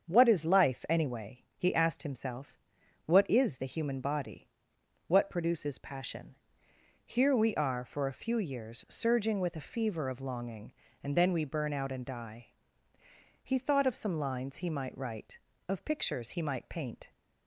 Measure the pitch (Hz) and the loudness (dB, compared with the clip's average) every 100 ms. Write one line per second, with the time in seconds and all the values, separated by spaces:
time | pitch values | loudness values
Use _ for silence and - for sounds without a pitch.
0 | - 190 240 185 - 190 156 123 - 165 | 4 6 6 6 4 4 4 2 -2 0
1 | 147 120 104 123 _ _ 180 151 165 - | 0 -2 -8 -14 _ _ 0 2 0 0
2 | 147 131 131 120 143 _ _ _ _ _ | -6 -4 -6 -6 -12 _ _ _ _ _
3 | - 180 196 226 247 127 135 160 151 135 | 4 4 6 4 4 0 -6 -4 -2 -2
4 | 135 147 131 - _ _ _ _ _ _ | -2 -2 -4 -12 _ _ _ _ _ _
5 | _ 180 - 180 165 170 147 135 - 135 | _ 2 4 -2 -2 -2 -2 -4 -8 -10
6 | 127 - - - _ _ _ _ _ _ | -8 -10 -12 -20 _ _ _ _ _ _
7 | - - 277 254 220 - 143 123 123 - | -4 2 4 4 4 2 0 -2 -4 -2
8 | 135 - - 240 165 127 110 117 - - | -2 -2 -2 -2 -2 -4 -6 -10 -6 -2
9 | 233 240 208 202 180 156 - 233 220 170 | 2 2 2 0 -2 -4 -8 -2 -2 0
10 | 135 127 135 123 120 110 110 _ _ _ | -4 -4 -4 -4 -6 -8 -12 _ _ _
11 | 139 143 180 170 147 156 151 143 135 131 | 0 2 4 2 0 -2 -2 -2 -2 -4
12 | 127 123 113 113 - _ _ _ _ _ | -6 -6 -8 -12 -18 _ _ _ _ _
13 | - - _ _ - 262 - 277 262 - | -20 -20 _ _ -2 -2 2 2 2 0
14 | 214 160 139 127 131 - 175 151 131 - | -2 0 -2 -2 -6 -4 -4 -2 -4 -4
15 | 127 113 - - _ _ - 190 - 302 | -6 -6 -10 -20 _ _ -6 -6 -2 -2
16 | - 135 117 170 151 131 - 175 131 - | -2 -4 -4 -4 -2 -4 -6 -6 -6 -8
17 | - _ _ _ | -14 _ _ _